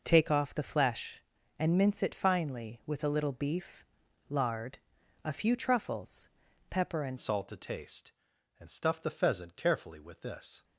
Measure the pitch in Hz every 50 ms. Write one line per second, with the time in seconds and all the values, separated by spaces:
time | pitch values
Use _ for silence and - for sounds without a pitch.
0 | _ - 165 165 151 - 151 147 143 - - - 143 - - 156 139 123 117 -
1 | - - - - _ _ _ _ _ _ _ - 156 160 170 185 196 208 196 -
2 | 202 175 - - - 190 185 180 165 143 131 120 117 110 113 - _ - 151 -
3 | - 147 147 151 147 143 131 - 143 139 156 180 180 - - - - _ _ _
4 | _ _ _ _ _ _ 143 143 131 120 113 113 113 127 - - _ _ _ _
5 | _ _ _ _ _ 156 143 - - 220 247 240 - - 254 220 - - 120 104
6 | 90 - - - - _ _ _ _ _ _ _ _ _ - 190 185 - - 156
7 | 143 131 131 123 - - 107 101 98 - 95 87 - - 110 82 73 - - -
8 | - - _ _ _ _ _ _ _ _ _ _ 85 - - - - 160 160 -
9 | - 160 - - - 156 107 90 87 85 _ - - 175 160 - - 87 80 78
10 | 76 85 82 _ - 123 85 - - - - - _ _ _